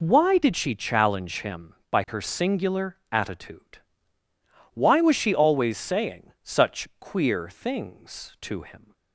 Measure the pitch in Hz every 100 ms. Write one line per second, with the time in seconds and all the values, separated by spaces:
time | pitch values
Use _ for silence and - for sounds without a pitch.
0 | 165 254 349 381 277 - 147 107 - 113
1 | 107 98 87 - 107 98 82 _ _ 113
2 | 95 107 - - 180 196 185 190 190 _
3 | _ 110 101 92 - 82 _ - _ _
4 | _ _ _ _ _ _ _ - 147 302
5 | 330 285 220 147 151 143 120 110 - 190
6 | 202 87 - _ - - 123 - - _
7 | - 196 135 95 85 - 240 269 98 -
8 | - - - _ - 98 80 - _ _
9 | _